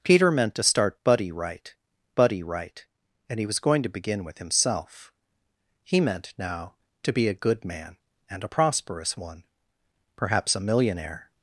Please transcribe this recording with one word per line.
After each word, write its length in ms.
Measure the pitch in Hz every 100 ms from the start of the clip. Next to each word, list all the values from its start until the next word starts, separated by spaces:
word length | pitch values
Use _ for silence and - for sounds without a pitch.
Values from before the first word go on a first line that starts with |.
Peter 280 | - 180 185
meant 240 | 147 113
to 80 | -
start 400 | 104 - 104 -
Buddy 280 | - 120 92
right 420 | 82 85 82 - _ _ _ _
Buddy 280 | - 120 98
right, 420 | 85 85 87 - _ _ _ _ _
and 100 | 113
he 60 | 104
was 140 | 104
going 240 | 147 151
to 60 | 117
begin 340 | 98 98 104
with 140 | 82 -
himself. 720 | 90 - 131 95 - - - _ _ _ _ _ _ _
He 160 | - 185
meant, 340 | 147 90 - -
now, 380 | 90 85 85 _ _ _
to 80 | -
be 160 | - 113
a 60 |
good 320 | 95 113 113 92
man, 320 | 82 78 82 _ _ _
and 140 | 95
a 60 | 92
prosperous 720 | - 160 - - 85 82 -
one 280 | 85 80 _ _ _ _ _ _ _ -
perhaps 360 | 101 104 -
a 60 | 98
millionaire. 720 | 101 117 120 87 78 85 - _